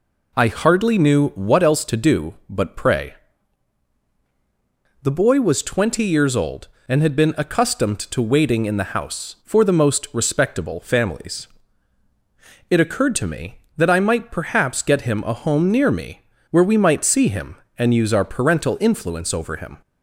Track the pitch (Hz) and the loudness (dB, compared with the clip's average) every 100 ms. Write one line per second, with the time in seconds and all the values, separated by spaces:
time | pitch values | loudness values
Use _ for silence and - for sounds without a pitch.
0 | _ _ _ - 117 - 160 180 226 220 | _ _ _ 0 0 2 2 4 2 2
1 | 147 143 147 - 98 156 165 151 - 113 | 4 4 2 -2 0 4 4 2 -2 0
2 | 156 98 78 - - 101 - - 131 80 | 2 0 -2 -12 -12 -6 -6 -2 0 0
3 | 69 - _ _ _ _ _ _ _ _ | -4 -16 _ _ _ _ _ _ _ _
4 | _ _ _ _ _ _ _ _ _ _ | _ _ _ _ _ _ _ _ _ _
5 | 135 147 214 277 214 139 - - 220 226 | -4 2 2 4 2 -2 -2 -2 -2 0
6 | 214 151 143 123 78 67 - _ - 131 | 0 2 2 0 -2 -6 -16 _ -2 0
7 | 156 139 156 151 147 - 240 - 107 104 | 0 2 0 0 -4 -2 -2 0 -2 -2
8 | - - 113 143 151 113 107 104 92 98 | -6 -4 0 2 2 0 0 -4 -4 -6
9 | 71 - - - _ 214 202 175 147 - | -8 -12 -14 -18 _ 2 4 4 2 0
10 | - 117 - - 135 - 80 82 - 123 | -6 -4 -2 0 -2 -2 -8 -10 -2 0
11 | 110 76 - - - _ _ _ _ _ | 0 -6 -12 -14 -16 _ _ _ _ _
12 | _ _ _ _ - - _ 170 165 - | _ _ _ _ -20 -20 _ 0 0 0
13 | 269 220 90 76 82 - _ - 165 180 | -2 0 -6 -8 -14 -16 _ -2 2 2
14 | 202 233 233 - 160 226 139 - - 143 | 2 0 -4 -10 -4 -2 -2 -4 0 0
15 | 117 107 107 120 160 147 180 233 277 92 | 0 -4 -4 -4 -2 0 2 2 0 0
16 | - - _ _ _ 170 180 220 190 147 | -6 -16 _ _ _ 2 4 4 4 2
17 | - 269 233 98 69 - _ - 120 117 | 0 0 0 0 -8 -16 _ -2 2 2
18 | 110 107 95 - 131 165 135 - 220 214 | 2 0 0 0 0 2 0 0 0 0
19 | 87 82 82 85 80 80 76 - _ _ | -4 -8 -6 -6 -6 -10 -12 -18 _ _